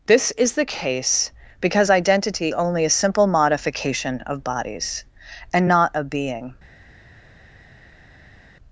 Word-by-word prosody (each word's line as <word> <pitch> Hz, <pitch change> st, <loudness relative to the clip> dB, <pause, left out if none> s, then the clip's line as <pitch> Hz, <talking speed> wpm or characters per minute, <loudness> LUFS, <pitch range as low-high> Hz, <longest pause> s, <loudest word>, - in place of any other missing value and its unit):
This 235 Hz, +4 st, +5 dB
is 245 Hz, -1 st, +1 dB
the 300 Hz, 0 st, 0 dB
case 130 Hz, -, 0 dB, 0.3 s
because 200 Hz, +3 st, +2 dB
identity 195 Hz, -2 st, +2 dB
only 175 Hz, -2 st, -1 dB
a -, -, 0 dB
simple 200 Hz, +4 st, +3 dB
modification 150 Hz, -6 st, -1 dB
of 140 Hz, -1 st, -7 dB
bodies, 125 Hz, -2 st, -6 dB, 0.5 s
and 180 Hz, 0 st, +3 dB
not 170 Hz, -1 st, +4 dB
a 150 Hz, 0 st, -3 dB
"being." 135 Hz, -3 st, -7 dB
170 Hz, 110 wpm, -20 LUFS, 140-195 Hz, 0.5 s, This